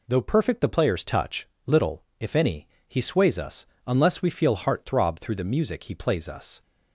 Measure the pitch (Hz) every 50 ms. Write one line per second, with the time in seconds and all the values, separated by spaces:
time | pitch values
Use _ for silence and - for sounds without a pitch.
0 | _ - 120 131 113 - - 220 208 - 233 - - 117 - - 156 123 92 85
1 | - - - 98 - - - - - _ _ _ _ - 143 156 104 78 73 69
2 | _ _ _ _ 113 - - 151 165 120 80 73 - _ _ _ _ _ - 131
3 | 120 - - 185 196 170 117 90 71 65 - - - _ _ _ _ 123 127 131
4 | 143 180 - - - 175 - - 160 139 110 - - 139 127 - _ - 135 127
5 | 95 85 82 - - - 110 95 90 92 120 156 156 104 82 - - - 92 -
6 | - 127 104 85 76 - 71 65 - - - - _ _ _ _ _ _